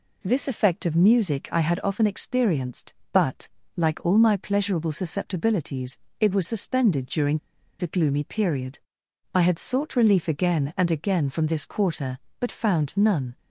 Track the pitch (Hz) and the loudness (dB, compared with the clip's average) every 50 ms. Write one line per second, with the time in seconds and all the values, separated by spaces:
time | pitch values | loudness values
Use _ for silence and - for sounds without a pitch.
0 | _ _ _ _ - 185 240 269 - 285 226 - - 190 175 _ - 170 151 165 | _ _ _ _ -2 -2 0 0 0 -4 -2 2 2 2 2 _ -4 0 2 4
1 | 175 208 233 247 202 165 143 139 - - - 170 156 160 170 - - 196 196 - | 6 6 6 4 2 0 -2 -4 -4 -2 -2 0 2 2 0 0 -2 -4 0 0
2 | 220 208 190 - - - - 254 247 214 165 135 127 127 120 - - - _ _ | 0 0 0 -4 -6 -2 0 0 2 2 2 0 -2 -4 -8 -10 -16 -16 _ _
3 | - _ - 185 165 131 - _ - - - - - - _ - 165 156 156 - | -20 _ 0 2 2 2 -4 _ -16 -18 -18 -20 -20 -14 _ -2 0 0 -2 -2
4 | - 170 196 220 226 226 208 190 - - 202 202 196 - 196 165 156 160 151 - | -2 2 4 4 4 4 2 -2 -2 -2 -2 -2 0 0 -2 -2 -2 -2 -4 -2
5 | 185 165 - 202 - _ - 165 160 226 220 180 - - 143 131 127 127 - _ | -4 -4 -4 -4 -4 _ -6 -2 0 0 0 0 -2 -4 -6 -6 -6 -6 -10 _
6 | - - _ _ 220 208 180 202 175 - 233 208 - - - 262 254 214 151 139 | -18 -20 _ _ 0 0 2 0 0 0 -2 -4 -4 -2 -2 2 2 2 2 0
7 | 131 - - 160 147 143 151 156 _ _ _ _ _ _ _ _ 190 156 - 180 | -4 -4 -2 0 0 0 0 -2 _ _ _ _ _ _ _ _ -8 -4 0 0
8 | 165 143 139 143 147 _ - - 214 180 151 131 127 131 - - _ _ _ _ | 0 2 0 -2 -4 _ -2 -2 0 0 0 -2 -4 -8 -10 -14 _ _ _ _
9 | _ _ _ _ _ _ - 185 170 180 170 - - - - 262 302 - - 247 | _ _ _ _ _ _ 0 2 2 2 2 0 -2 -2 -2 -2 -2 0 0 2
10 | 226 214 202 180 - - 147 - 185 175 175 156 139 143 - - 180 170 165 151 | 4 4 4 2 2 -2 -2 -2 0 0 0 0 -2 -2 0 -2 0 0 0 -2
11 | - 202 190 175 147 139 - 165 156 147 160 151 - - - - 202 180 - - | -2 -2 0 0 0 -2 -2 -2 -2 0 -2 -4 -4 -6 -4 -2 -2 -2 -2 -4
12 | 143 131 131 - - - - _ 247 240 - - - 214 180 160 151 139 - 196 | -6 -6 -6 -8 -14 -20 -8 _ -8 -6 -6 -2 0 0 2 2 0 0 0 0
13 | 208 220 190 147 131 123 120 _ _ _ | 2 2 2 0 -2 -6 -10 _ _ _